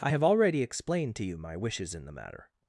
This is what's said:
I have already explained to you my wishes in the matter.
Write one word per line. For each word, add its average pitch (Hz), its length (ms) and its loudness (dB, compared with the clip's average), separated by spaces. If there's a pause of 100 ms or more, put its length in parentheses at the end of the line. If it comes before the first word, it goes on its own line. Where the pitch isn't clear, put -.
I 139 60 0
have 147 160 4
already 185 380 6
explained 151 560 -2
to 101 80 -2
you 85 120 -4
my 82 200 -8
wishes 95 360 -4
in 78 120 -10
the 73 80 -12
matter. 50 360 -12 (180)